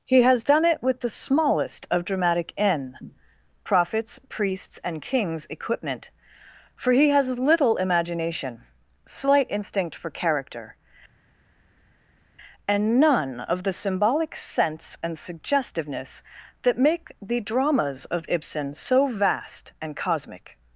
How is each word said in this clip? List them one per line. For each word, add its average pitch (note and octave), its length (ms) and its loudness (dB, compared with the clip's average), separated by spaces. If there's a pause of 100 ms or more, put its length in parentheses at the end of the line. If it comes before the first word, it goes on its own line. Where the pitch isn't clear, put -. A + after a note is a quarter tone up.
He B3+ 200 6
has B3 220 4
done D4+ 200 4
it E4+ 180 2
with C4 200 0
the A#3+ 80 -2
smallest B3 800 0
of F3+ 140 0
dramatic F3 500 0
n D3 580 -2 (520)
Prophets, G#3 520 0 (120)
Priests, G3 520 -4
and D#3+ 200 -6
Kings E3+ 480 -2
equipment, D#3 600 -6 (640)
for B3+ 200 0
he C#4+ 160 6
has C4 280 2
little C4+ 380 2
imagination, E3+ 880 -2 (400)
slight C#4 460 2
instinct G3 460 -4
for - 140 -8
character, C#3 680 -4 (1900)
and G#3 320 2
none E3 400 2
of F3+ 240 -4
the F#3+ 80 0
symbolic G#3 640 0
sense - 680 -2
and E3+ 160 -4
suggestiveness D#3 1040 -4 (420)
that B3+ 140 2
make D4 440 0
the A#3 180 -2
dramas A3 640 0
of E3 240 -4
Ibsen D3 460 0
so C4+ 340 2
vast F#3+ 720 -2
and D#3 160 -8
cosmic. C#3 640 -4 (180)